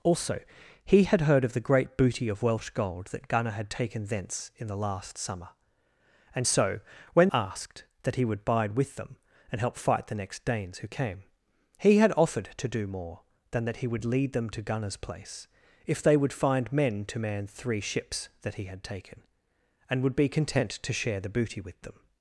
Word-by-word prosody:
Also 170 -1 +2 0.4
he 195 0 +8
had 200 0 +4
heard 145 -3 +6
of 120 - -3
the 125 - 0
great 130 +2 +3
booty 125 -2 +3
of 105 +1 -4
Welsh 115 -2 +1
gold 90 -1 -4
that 135 - -10
Gunnar 115 -2 +1
had 110 -1 -7
taken 115 -1 -4
thence 100 -3 -5
in 120 - -9
the 100 - -6
last 100 -2 -5
summer; 95 -3 -6 0.8
and - - 0
so, - - +4 0.4
when 175 +3 +9
asked 100 -5 -3 0.2
that - - -1
he 130 - +2
would 105 -3 -3
bide 110 -3 +1
with 140 0 +1
them - - -11 0.4
and - - -4
help - - -1
fight - - +1
the - - -7
next 95 -2 -8
Danes 100 -7 -3
who 110 - -10
came, 100 -7 -5 0.6
he 205 +1 +8
had 215 -4 +7
offered 150 -11 +2
to - - -3
do 110 -3 -3
more 90 -4 -9 0.3
than 120 -2 -2
that 115 -1 -3
he 130 - -3
would 115 -1 -4
lead 130 +3 +1
them 120 -3 -2
to 115 0 -7
Gunnar's 105 -2 -4
place - - -12 0.4
if - - -1
they 150 - +8
would 140 -1 +2
find 130 -4 +1
men 130 -9 +1
to - - -7
man 105 -2 -4
three 110 +1 -4
ships 100 - -4
that - - -6
he 105 - -8
had 95 0 -14
taken, 100 -3 -12 0.7
and 130 +1 +1
would 135 -2 +1
be 145 -2 +5
content 155 +1 +1
to - - -5
share 95 - -1
the 100 - -8
booty 115 0 -2
with - - -14
them. - - -17
115 Hz, 205 wpm, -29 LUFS, 100-130 Hz, 0.8 s, when